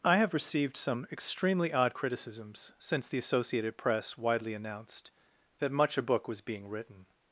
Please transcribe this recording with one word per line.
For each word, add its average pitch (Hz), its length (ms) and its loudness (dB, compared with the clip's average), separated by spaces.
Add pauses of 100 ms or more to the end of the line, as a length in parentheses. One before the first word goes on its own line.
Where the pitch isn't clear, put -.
I 180 140 6
have 214 160 4
received 143 440 0
some 123 340 -2
extremely 175 600 0
odd 127 200 4
criticisms 113 840 -6
since - 300 -2
the 135 100 -2
Associated 117 600 0
Press 110 380 0
widely 117 380 0
announced 107 560 -10 (480)
that 139 140 -2
much 147 260 4
a 135 60 0
book 117 240 2
was 113 120 -6
being 101 300 -8
written. 104 380 -10 (240)